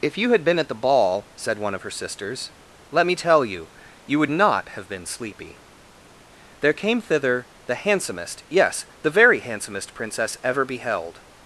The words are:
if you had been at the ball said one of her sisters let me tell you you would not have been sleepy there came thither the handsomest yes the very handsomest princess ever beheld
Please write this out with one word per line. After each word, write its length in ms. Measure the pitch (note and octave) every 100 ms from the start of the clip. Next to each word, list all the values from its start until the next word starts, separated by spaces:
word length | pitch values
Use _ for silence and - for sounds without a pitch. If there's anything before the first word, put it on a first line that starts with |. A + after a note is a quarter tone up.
if 160 | - -
you 140 | A#3+
had 120 | A3+
been 140 | D#3 E3+
at 100 | C#3+
the 80 |
ball 540 | A2+ B2+ C#3 F#2+ F#2+ -
said 240 | - - G#2
one 160 | G#2
of 80 | G2
her 80 | G#2
sisters 640 | - F#2 - G2+ C3 - - - - -
let 160 | D#3 F3
me 100 | F3+
tell 280 | E3+ D#3+
you 260 | A#2+ F#2 D#2+ - - - -
you 120 | D3
would 140 | D3
not 400 | D#3 G#3 G#2 -
have 180 | - F#2+
been 180 | F#2+
sleepy 540 | E2+ - A2+ - D#2+ - - - - - - - - - - -
there 120 | D3
came 280 | D#3 G3+ A#3+
thither 460 | - D#3 C3 B2 - -
the 100 | -
handsomest 680 | B2 G3+ G3 - F2+ F2 - -
yes 360 | E3+ G#2 - - -
the 80 | D#3
very 300 | E3+ A#3+ C#3+
handsomest 540 | B2 G#2 - G2+ -
princess 440 | - A2 A2+ A2 -
ever 220 | B2+ C3+
beheld 560 | C3 B2 A#2+ G2 E2 - - -